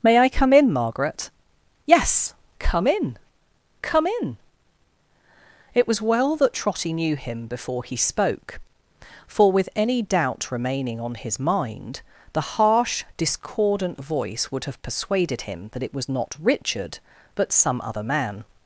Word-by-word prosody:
'May 225 +1 +8
I 250 +1 +8
come 270 0 +2
in, 275 -4 +8
Margaret?' 115 -2 -2 0.6
'Yes! 340 +3 +5 0.2
Come - - -1
in. 420 - +1 0.6
Come 320 0 +2
in!' 450 +6 -3 1.4
It 245 0 +4
was 225 -2 0
well 245 +8 +2
that 270 -4 +3
Trotty 170 -5 -2
knew 165 -2 -1
him 115 -4 -9
before 125 +1 -6
he 125 - -8
spoke; - - 0 0.7
for 205 -2 +5
with 190 0 +2
any 235 +3 +1
doubt 185 -5 -1
remaining 125 -1 -4
on 120 0 -6
his 115 -3 -4
mind, 175 +9 -3 0.3
the - - -4
harsh 225 +2 +3
discordant 185 +1 -1
voice 140 -6 -3
would 135 -2 -5
have 140 -4 -9
persuaded 140 - -2
him 100 -3 -9
that 125 - -7
it 130 - -7
was 130 -3 -4
not 130 -3 -4
Richard - - -1 0.3
but - - -1
some 125 -1 +5
other 110 -2 -7
man. 115 -5 -3
160 Hz, 145 wpm, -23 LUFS, -, 1.4 s, May